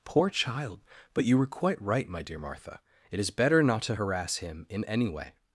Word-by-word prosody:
Poor 155 +6 +3
child! 140 - -2 0.3
But - - +1
you 125 +2 +6
were 135 0 +3
quite 180 - -1
right, 110 +6 0
my 85 -3 -8
dear 80 -1 -10
Martha. 70 -2 -12 0.3
It 95 - -4
is 100 -3 0
better 155 +6 +5
not 115 -4 +3
to 115 - -1
harass 95 -4 -1
him 80 -3 -11
in 105 +1 -4
any 115 +3 0
way. 75 -6 -9
110 Hz, 215 wpm, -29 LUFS, 90-130 Hz, 0.3 s, you